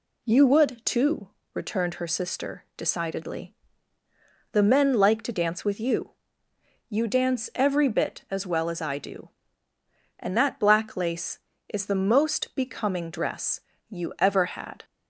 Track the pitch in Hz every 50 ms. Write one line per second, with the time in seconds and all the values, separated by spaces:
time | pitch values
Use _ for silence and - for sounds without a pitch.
0 | _ _ _ _ _ 233 220 262 294 247 269 311 311 - 240 220 _ - - 233
1 | 269 294 - - 190 - _ _ _ _ _ 175 170 - - 190 180 175 170 -
2 | 175 165 - - 180 175 - - - - - 180 _ _ _ - - - - 180
3 | 170 160 160 165 165 - - - - - _ _ _ _ _ _ _ _ _ _
4 | _ _ _ _ _ _ _ _ _ _ - 208 202 202 247 285 285 277 262 214
5 | 196 208 220 220 - - 196 - 170 165 175 - - 208 202 - 214 262 247 156
6 | - - _ _ _ _ _ _ _ _ _ _ _ _ _ _ _ _ 214 214
7 | 233 208 240 254 254 262 254 240 - - _ - 262 285 269 285 294 262 208 180
8 | 156 - - - _ _ 190 196 - 185 175 160 165 170 170 165 165 147 139 147
9 | - - 113 - - - _ _ _ _ _ _ _ _ _ _ _ _ _ _
10 | _ _ _ - - 185 185 214 277 254 - _ 208 208 208 214 220 214 - 185
11 | 180 170 165 165 - - - _ _ _ _ _ _ _ - 196 - - 196 190
12 | 190 196 226 277 311 311 - - - - _ - 254 262 - - - 202 185 180
13 | 170 165 160 160 156 127 - - - - - - _ _ _ _ _ _ - 175
14 | 175 - - - 180 202 190 196 175 - - - - - - - - _ _ _
15 | _